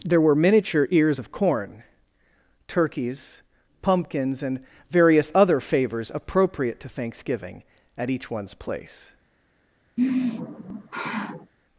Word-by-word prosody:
There 170 -3 +4
were 155 -2 +6
miniature 180 -1 +4
ears 155 -6 +3
of 120 - -12
corn, - - -1 0.9
turkeys, 135 -6 -3 0.4
pumpkins 150 -8 -1
and 130 -1 -4 0.3
various 165 -3 +6
other 190 -6 +6
favors 115 -3 -2
appropriate 150 -6 0
to 130 - -13
Thanksgiving 120 -2 -7 0.3
at 125 +2 -4
each 130 -1 -5
one's 105 -4 -8
place. - - -11
145 Hz, 95 wpm, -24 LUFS, 130-170 Hz, 0.9 s, were